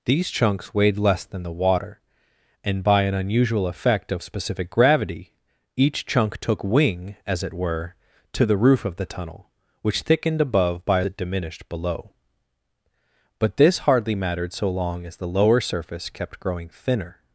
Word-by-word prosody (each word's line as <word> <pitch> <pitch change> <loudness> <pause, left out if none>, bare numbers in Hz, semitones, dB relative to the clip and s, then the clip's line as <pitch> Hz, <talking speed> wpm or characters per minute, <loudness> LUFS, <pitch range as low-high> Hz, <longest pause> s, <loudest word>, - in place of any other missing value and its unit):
These 155 +9 +1
chunks 105 -3 0
weighed 105 -1 +3
less 100 -3 +2
than 95 -3 -9
the 85 - -7
water, 90 +2 0 0.6
and 95 -1 -2
by 100 0 +5
an 100 0 0
unusual 105 +1 +1
effect 90 -2 0
of - - -3
specific 90 -2 -6
gravity, 130 +9 +3 0.4
each 140 +3 +2
chunk 110 -6 +1
took 110 -3 -2
wing, 100 - +1
as 95 -2 -2
it 95 - -6
were, 85 -1 -4 0.4
to - - +3
the 105 -1 +3
roof 130 +5 +5
of 100 -4 -4
the 95 - -4
tunnel, 85 -2 -11 0.3
which 105 -1 0
thickened 160 0 +2
above 90 -10 +1
by 95 -2 +3
it 100 0 -6
diminished 90 -4 -6
below. 85 0 -5 1.3
But 110 -1 0
this 160 +5 +5
hardly 115 -4 +3
mattered 90 -2 -3
so 100 0 -2
long 90 -1 -4
as 85 - -13
the 90 - -7
lower 105 +7 +4
surface 85 -3 -5
kept - - -9
growing 85 -3 -5
thinner. 95 -3 -4
95 Hz, 165 wpm, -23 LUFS, 90-110 Hz, 1.3 s, by